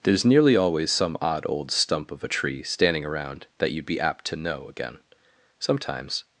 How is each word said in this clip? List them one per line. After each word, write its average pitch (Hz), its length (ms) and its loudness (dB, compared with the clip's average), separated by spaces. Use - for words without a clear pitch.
There's 98 220 4
nearly 135 320 8
always 85 340 2
some 85 300 0
odd 80 240 -2
old 71 240 -4
stump - 420 -2
of 71 120 -10
a - 40 -8
tree 67 360 -4
standing 80 420 2
around 73 400 -8
that 64 120 0
you'd 76 140 -6
be 80 140 -2
apt 76 260 -2
to - 100 -6
know 78 320 -6
again. 64 300 -10
Sometimes 69 640 -4